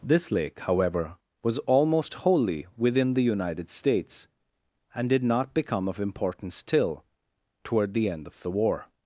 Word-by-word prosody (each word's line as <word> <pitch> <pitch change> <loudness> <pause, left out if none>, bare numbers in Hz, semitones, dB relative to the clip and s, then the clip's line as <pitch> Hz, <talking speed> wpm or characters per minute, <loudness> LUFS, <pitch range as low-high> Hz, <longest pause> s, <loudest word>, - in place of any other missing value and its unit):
This 170 +4 +3
lake, - - -2
however, 90 -3 0 0.3
was 115 -1 0
almost 155 +6 +2
wholly 170 - +2
within 130 +2 +3
the 130 - +4
United 90 -7 -1
States, - - 0 0.7
and 120 +1 -2
did 130 -1 +3
not 125 +2 +1
become 95 -11 -1
of 95 - -7
importance 95 -2 -3
till - - +1 0.6
toward 105 -3 0
the 110 -2 +2
end 80 -5 -7
of - - -18
the 90 - -4
war. 105 +4 0
110 Hz, 150 wpm, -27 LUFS, 90-130 Hz, 0.7 s, the